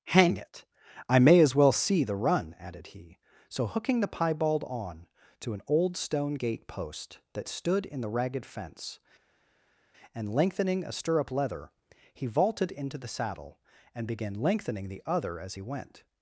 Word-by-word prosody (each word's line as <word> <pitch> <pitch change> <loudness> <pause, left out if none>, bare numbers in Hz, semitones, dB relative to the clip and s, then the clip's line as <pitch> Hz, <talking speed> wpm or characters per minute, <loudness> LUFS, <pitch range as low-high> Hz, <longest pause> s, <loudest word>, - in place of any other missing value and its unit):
'Hang 180 0 +7
it! - - -15 0.4
I 130 +1 +7
may 155 +8 +10
as 145 -5 +7
well 140 -1 +8
see 185 - +3
the 105 -6 -3
run,' 100 - 0
added - - -14
he; 85 +1 -19 0.3
so - - -2
hooking 235 +2 0
the 205 - +1
piebald 155 -3 0
on 90 -10 -8 0.3
to 115 - -5
an 100 - -8
old 175 +5 +2
stone 145 -3 -2
gate 120 -5 -4
post - - -9
that - - -7
stood 195 +3 -1
in 140 -7 -8
the 110 - -4
ragged 125 +2 -3
fence, - - -11 1.1
and 110 -2 -6
lengthening 185 +4 +1
a - - -9
stirrup 160 -5 -1
leather, 140 -1 -3 0.4
he 135 - -7
vaulted 185 - +1
into 140 0 -7
the 125 -3 -11
saddle, - - -7 0.3
and 115 -2 -7
began 110 -3 -5
lengthening 110 - -2
the 95 - -11
other 85 -1 -2
as 95 +2 -10
he 95 - -11
went. 130 +6 -10
140 Hz, 170 wpm, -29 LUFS, 115-170 Hz, 1.1 s, may